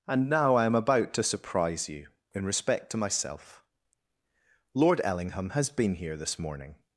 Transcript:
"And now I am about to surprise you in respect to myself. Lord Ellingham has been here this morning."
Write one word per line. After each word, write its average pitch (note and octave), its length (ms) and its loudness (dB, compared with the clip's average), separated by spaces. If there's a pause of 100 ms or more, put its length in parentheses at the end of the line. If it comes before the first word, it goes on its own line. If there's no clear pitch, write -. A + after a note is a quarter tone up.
"And C3+ 220 2
now D3 260 4
I A#2 100 6
am A2+ 100 2
about A#2 380 2
to A2 100 0
surprise E2+ 640 -2
you D2 200 -12 (260)
in F#2+ 120 -4
respect - 460 -2
to A#2+ 60 -4
myself. - 640 -6 (1080)
Lord D#3+ 300 4
Ellingham F#2 480 -4
has C#3+ 200 -2
been G2+ 260 0
here D#2+ 220 -6
this - 220 -8
morning." D2 380 -8 (200)